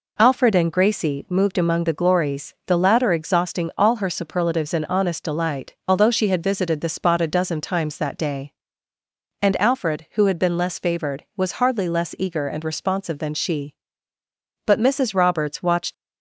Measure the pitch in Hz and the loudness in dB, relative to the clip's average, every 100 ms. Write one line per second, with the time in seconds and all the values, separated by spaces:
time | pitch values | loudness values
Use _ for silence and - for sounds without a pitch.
0 | _ - 226 262 240 185 165 180 196 208 | _ 2 2 4 2 4 2 2 2 2
1 | 156 139 - 180 196 190 170 170 165 151 | -2 -4 -2 0 2 2 2 2 0 0
2 | 175 185 147 139 - _ - 175 185 233 | 2 2 2 -4 -10 _ -2 2 4 4
3 | 240 165 - 175 180 - 165 - 214 233 | 2 0 2 0 0 -4 -4 2 2 2
4 | 190 - 160 180 170 160 151 165 156 185 | -4 -4 -6 -2 0 0 -2 -2 0 0
5 | 190 165 - 151 165 139 - _ - 185 | 0 -2 -4 -2 -2 -4 -10 _ -2 4
6 | 220 233 202 185 180 202 170 156 160 - | 4 4 0 0 0 -2 -2 -2 -2 -2
7 | 175 170 165 180 185 160 - 175 151 - | 0 0 0 0 -2 -4 -2 -2 -2 -4
8 | 147 - 151 139 143 _ _ _ _ _ | -6 -4 -4 -4 -10 _ _ _ _ _
9 | _ _ _ _ 202 190 214 262 170 151 | _ _ _ _ 0 2 0 0 -2 -4
10 | - - 202 175 180 175 180 - 175 170 | -4 0 2 2 0 0 -2 -2 -2 -2
11 | 147 135 _ - 185 - 254 233 180 170 | -4 -6 _ -4 -4 0 0 0 0 -2
12 | 170 - 185 160 143 160 156 - - 190 | -2 -4 -4 -2 -4 -4 -6 -4 -4 -4
13 | - 147 151 151 - 156 143 _ _ _ | -4 -6 -4 -4 -4 -4 -6 _ _ _
14 | _ _ _ _ _ _ - 202 240 277 | _ _ _ _ _ _ 0 2 2 0
15 | 247 190 180 170 147 - 175 175 - _ | -2 2 2 2 -4 -4 -2 -2 -4 _
16 | _ _ | _ _